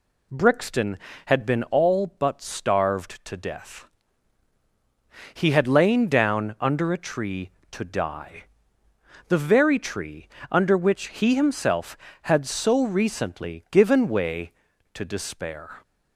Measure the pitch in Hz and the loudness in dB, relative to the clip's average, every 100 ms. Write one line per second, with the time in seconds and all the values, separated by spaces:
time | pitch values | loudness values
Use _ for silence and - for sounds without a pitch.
0 | _ _ _ 135 208 - - 131 104 95 | _ _ _ 2 2 2 -4 -2 -2 -4
1 | - - - 131 110 117 - 131 170 185 | -12 -20 0 0 2 -2 0 2 2 2
2 | 196 _ 143 - - - - 98 98 98 | -2 _ -4 -4 -12 -6 0 2 2 0
3 | 87 - - 95 92 76 - - - _ | -6 -18 -14 -10 -10 -10 -16 -20 -20 _
4 | _ _ _ _ _ _ _ _ _ _ | _ _ _ _ _ _ _ _ _ _
5 | _ - - - 170 143 127 143 185 240 | _ -20 -20 0 2 4 4 4 4 2
6 | 220 135 110 107 107 107 131 147 170 175 | 2 2 2 0 -4 -4 -2 -2 -2 -4
7 | - - 104 92 90 _ _ - 90 95 | -8 -8 -6 -6 -10 _ _ -12 -6 -4
8 | 80 73 69 - - _ _ _ _ _ | -4 -6 -16 -20 -20 _ _ _ _ _
9 | _ - _ 175 147 226 302 269 - 104 | _ -20 _ -2 4 4 4 0 -4 -8
10 | 78 76 - - - 170 185 190 180 190 | -10 -12 -20 -20 0 0 4 2 2 0
11 | - - 226 254 294 - 117 85 - - | -6 -2 0 2 0 0 -2 -2 -4 -18
12 | - - - 156 139 - 220 262 247 185 | -20 -16 0 0 0 -4 0 2 2 0
13 | 220 - 104 - 87 82 _ 180 214 262 | -2 -2 -8 -6 -10 -10 _ 4 6 4
14 | 120 107 85 85 85 _ _ _ _ - | 2 0 -2 -4 -10 _ _ _ _ -12
15 | 95 101 - - 85 78 82 - _ _ | -8 -8 -8 -10 -10 -10 -16 -20 _ _
16 | _ | _